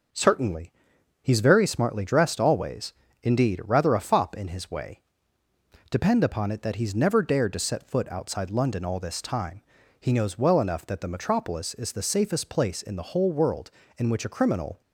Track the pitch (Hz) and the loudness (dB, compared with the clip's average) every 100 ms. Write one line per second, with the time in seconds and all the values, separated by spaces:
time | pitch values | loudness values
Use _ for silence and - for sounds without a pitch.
0 | _ - - 208 120 80 82 _ _ _ | _ 2 4 4 -2 -2 -10 _ _ _
1 | _ _ - 117 117 202 208 - 120 107 | _ _ 0 4 6 6 4 0 0 0
2 | 98 139 170 - 123 120 76 62 - _ | 0 2 2 2 2 2 -2 -8 -12 _
3 | _ _ 120 120 120 90 95 123 151 107 | _ _ 0 4 2 0 2 2 4 0
4 | - 208 101 - 92 92 - 80 55 - | 2 2 2 -6 -8 -8 -8 -8 -8 -16
5 | _ _ _ _ _ _ _ _ _ 120 | _ _ _ _ _ _ _ _ _ 0
6 | 180 240 156 117 104 107 113 104 113 101 | 4 4 2 0 -2 -2 -4 -2 -2 2
7 | 170 226 165 139 110 87 - 117 _ 131 | 2 2 2 2 2 -2 -4 -6 _ -4
8 | 104 90 - - 95 110 135 98 87 92 | -2 -8 -8 -6 -2 0 0 -2 -4 -4
9 | 90 - - 123 87 95 _ _ _ _ | -6 -8 -6 -4 -4 -10 _ _ _ _
10 | - 123 104 98 143 180 101 82 - 98 | 0 2 0 0 2 4 2 -2 -4 -6
11 | 90 90 - 226 226 85 - - 117 107 | -4 -6 -2 -2 -2 -6 -8 -8 -8 -6
12 | - 196 208 165 - - 110 - - 92 | -2 -2 0 -2 -4 -2 -2 -2 -8 -8
13 | - 180 190 151 151 76 - _ _ - | -4 0 0 2 0 0 -10 _ _ -4
14 | 120 113 - - 254 101 76 - _ | -2 -2 -4 0 0 0 -4 -10 _